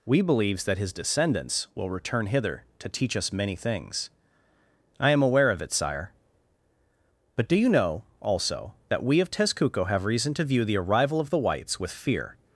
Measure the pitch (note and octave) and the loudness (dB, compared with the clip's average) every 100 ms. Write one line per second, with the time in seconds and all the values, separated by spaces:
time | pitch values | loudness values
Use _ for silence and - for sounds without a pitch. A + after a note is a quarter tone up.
0 | - D3 F#3 B2 G2+ F#2+ - F#2+ G2 F2 | 4 2 4 2 2 0 -2 -2 -2 -4
1 | - - E3 G2 B1 - - - F#2+ F#2 | -2 0 2 0 -2 -6 -6 -6 -6 -6
2 | - A#2+ G2+ C3+ G#2 C2 - _ - - | -4 -4 0 -2 -2 -6 -14 _ -10 -4
3 | B2+ G#2 - F#2+ G2+ F2+ A#2 G2+ A1 - | -2 -2 -2 -2 -4 -2 -4 -4 -6 -8
4 | - _ _ _ _ _ _ _ _ _ | -8 _ _ _ _ _ _ _ _ _
5 | C#3 D3 C3+ C3+ C3+ F2+ D2+ - D2 C#2+ | 2 4 4 4 4 2 -2 -2 -2 -4
6 | G2 _ _ _ _ _ _ _ _ _ | -8 _ _ _ _ _ _ _ _ _
7 | _ _ _ - A#2+ F3+ B3 D#3 F2+ D#2 | _ _ _ -4 2 2 4 4 2 -2
8 | - _ G#2+ F#2+ - B1 - - _ G#2 | -10 _ -2 -2 -2 -6 -10 -18 _ -2
9 | B2 D#3 F#3 - G#3 - C#3+ G2+ F#2 G2+ | 2 2 2 0 -2 2 0 0 0 0
10 | G2 A#2 C3 D3 D3 B2+ G#2+ G2+ F2+ A2 | 0 0 -2 -2 0 2 2 0 2 2
11 | C#3 D#3 D3 E3+ G#2 C#2+ - - F2+ - | 4 0 0 0 0 -2 -6 -6 -6 -4
12 | - F#2+ A1+ - _ | -2 -2 -4 -14 _